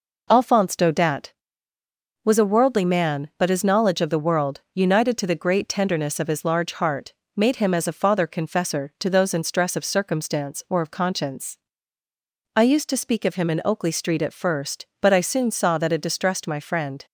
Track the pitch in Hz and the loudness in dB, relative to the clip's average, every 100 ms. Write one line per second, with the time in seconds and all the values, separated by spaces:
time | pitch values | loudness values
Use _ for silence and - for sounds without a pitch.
0 | _ _ _ 240 - 233 190 - 175 151 | _ _ _ 4 6 2 2 2 2 2
1 | 165 139 - _ _ _ _ _ _ _ | 0 0 -10 _ _ _ _ _ _ _
2 | _ _ 214 220 202 214 262 226 180 180 | _ _ 2 2 4 4 4 2 0 2
3 | 165 143 147 _ 180 185 202 202 220 170 | 0 -2 -8 _ 0 2 2 4 2 0
4 | 165 156 156 165 143 143 _ 185 185 196 | -2 0 0 0 -2 -6 _ 0 2 4
5 | 240 233 175 165 180 196 - - 190 165 | 2 -2 -2 -2 0 0 -2 -4 0 0
6 | 147 - - 151 165 170 170 - 170 143 | -2 -4 -4 -2 0 -2 -2 -2 -2 -2
7 | - _ _ - 226 262 202 175 170 - | -10 _ _ 0 0 2 0 0 -2 -2
8 | 196 202 165 - 160 180 180 147 143 _ | 0 0 -2 -4 -4 -4 -2 -6 -6 _
9 | 190 185 190 170 160 185 175 165 - 196 | 0 2 2 -2 -2 -2 -2 -2 -2 -4
10 | 202 156 - 151 143 135 - 180 160 - | -2 -4 -2 -4 -4 -10 -4 -2 -2 -2
11 | 180 185 143 131 - - _ _ _ _ | -4 -2 -6 -6 -12 -14 _ _ _ _
12 | _ _ _ _ _ - 240 302 - 262 | _ _ _ _ _ 2 4 2 0 -6
13 | - 226 190 185 165 160 - 214 170 - | -2 -2 0 -2 -2 0 -2 -2 -2 -2
14 | - 160 160 - 185 151 147 - - _ | -2 -2 -2 -4 -4 -2 -6 -10 -14 _
15 | 196 190 180 262 247 - 185 160 165 165 | 2 4 2 -2 -2 0 0 0 0 -2
16 | 165 - 185 185 - 147 - 170 143 135 | -2 -2 -2 -4 -6 -8 -6 -6 -6 -10
17 | - | -14